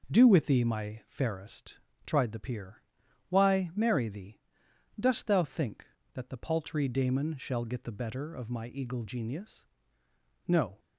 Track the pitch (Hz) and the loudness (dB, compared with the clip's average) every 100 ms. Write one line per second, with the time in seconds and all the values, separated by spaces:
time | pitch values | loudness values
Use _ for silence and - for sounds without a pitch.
0 | - 160 254 180 - 131 117 110 107 107 | 2 6 8 8 6 2 2 -2 -4 -10
1 | _ - 123 95 98 - - - _ _ | _ -2 -2 -2 -10 -16 -18 -20 _ _
2 | - 151 120 107 - 113 92 - _ _ | -2 0 0 -4 -6 -8 -8 -18 _ _
3 | _ _ _ 190 196 190 180 185 233 202 | _ _ _ 2 4 2 0 -2 0 2
4 | 113 101 92 - _ _ _ _ _ - | -2 -6 -14 -18 _ _ _ _ _ -2
5 | 247 233 - 196 165 - 123 - - _ | 0 0 2 2 2 -2 -4 -4 -20 _
6 | _ - - 123 - 160 - 151 135 127 | _ -12 -10 -10 -2 -2 -2 -2 0 0
7 | 127 131 151 147 - 123 117 120 - 104 | 0 0 -2 -6 -4 -4 -2 -6 -6 -6
8 | 117 120 151 156 113 120 117 139 123 123 | -6 -6 -8 -8 -6 -6 -6 -8 -6 -4
9 | 110 123 113 147 214 - _ _ _ _ | -4 -4 -4 -6 -8 -18 _ _ _ _
10 | _ _ _ _ - 175 104 - _ | _ _ _ _ 2 2 2 -6 _